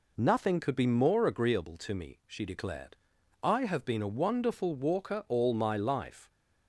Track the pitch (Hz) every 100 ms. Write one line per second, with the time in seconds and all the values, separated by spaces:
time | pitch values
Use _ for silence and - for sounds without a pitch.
0 | _ - 127 247 202 175 - 131 123 120
1 | 139 220 202 113 120 107 80 85 - 95
2 | 73 64 _ - 95 87 101 71 69 -
3 | _ _ _ _ - 233 247 160 127 113
4 | 104 110 185 247 240 - 185 139 143 185
5 | - 208 - 120 123 113 110 107 107 135
6 | 73 - - _ _ _